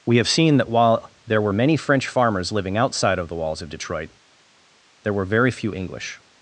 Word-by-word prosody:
We 120 0 +4
have 120 - +3
seen 160 -3 +5
that 115 - +1
while 115 0 +3 0.2
there 110 -1 +2
were 105 -1 0
many 125 +11 +3
French 135 -2 +1
farmers 105 -7 0
living 100 -1 -3
outside 120 -7 +1
of 90 -2 -5
the 85 - -9
walls 80 -1 -5
of - - -12
Detroit - - -8 0.9
there 105 - -1
were 100 -1 -2
very 115 +6 +3
few 110 -4 -6
English. 95 -2 -9
110 Hz, 205 wpm, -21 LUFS, 95-120 Hz, 0.9 s, seen